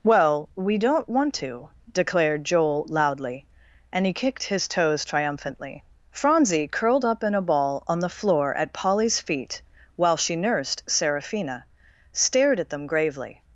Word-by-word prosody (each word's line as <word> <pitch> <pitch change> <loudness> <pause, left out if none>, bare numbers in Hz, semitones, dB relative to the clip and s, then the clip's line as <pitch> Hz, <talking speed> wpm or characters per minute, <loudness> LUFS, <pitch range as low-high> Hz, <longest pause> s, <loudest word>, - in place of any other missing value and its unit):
"Well, 155 -9 +4
we 200 +2 -1
don't 275 +7 +2
want 270 +4 0
to," 125 -4 -8 0.2
declared 170 -6 +1
Joel 150 -1 +1
loudly, 140 -4 -1 0.5
and 185 +1 0
he 190 -1 +1
kicked 260 +6 -3
his 195 -3 -1
toes 155 -5 +1
triumphantly. 145 -1 -4 0.3
Phronsie, 280 - +3
curled 240 - +1
up 230 0 -1
in 210 -1 0
a 200 - +2
ball 140 -6 0
on 170 0 0
the 180 0 -2
floor 155 -8 0
at 155 - -3
Polly's 205 +4 +2
feet, 135 -9 -5 0.3
while 170 -1 +3
she 170 +2 +1
nursed 170 - -1
Seraphina, 155 +6 -1 0.5
stared 270 +1 +4
at 170 - -5
them 145 -1 -7
gravely. 155 -5 -3
170 Hz, 150 wpm, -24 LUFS, 145-210 Hz, 0.5 s, Well